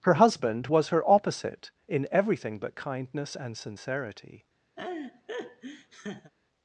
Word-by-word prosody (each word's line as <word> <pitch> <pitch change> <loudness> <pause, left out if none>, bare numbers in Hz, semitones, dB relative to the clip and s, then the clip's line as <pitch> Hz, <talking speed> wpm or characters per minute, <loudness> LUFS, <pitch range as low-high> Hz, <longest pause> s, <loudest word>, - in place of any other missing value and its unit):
Her 180 -2 +7
husband 125 - +5
was 155 +1 +4
her 165 -2 +2
opposite 205 - +3 0.2
in 145 -5 -1
everything 175 - +1
but - - -8
kindness 140 +1 -7
and 120 -5 -10
sincerity. 130 +7 -8
145 Hz, 100 wpm, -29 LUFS, 125-180 Hz, 0.2 s, Her